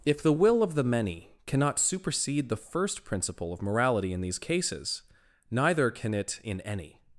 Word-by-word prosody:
If 150 Hz, 0 st, +1 dB
the 155 Hz, -1 st, +6 dB
will 215 Hz, +9 st, +6 dB
of 175 Hz, -8 st, +1 dB
the 145 Hz, -, +3 dB
many 105 Hz, -9 st, -2 dB
cannot 140 Hz, +1 st, +1 dB
supersede 145 Hz, -7 st, +1 dB
the 110 Hz, -, -1 dB
first 185 Hz, -, -3 dB
principle 90 Hz, -3 st, -4 dB
of 90 Hz, -, -10 dB
morality 105 Hz, -2 st, +1 dB
in 90 Hz, -, -4 dB
these 90 Hz, 0 st, -3 dB
cases, 170 Hz, +2 st, -2 dB, 0.5 s
neither 145 Hz, +1 st, +3 dB
can 110 Hz, -1 st, -5 dB
it 100 Hz, -1 st, -3 dB
in 100 Hz, -5 st, -7 dB
any. 95 Hz, -6 st, -9 dB
120 Hz, 175 wpm, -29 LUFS, 100-155 Hz, 0.5 s, the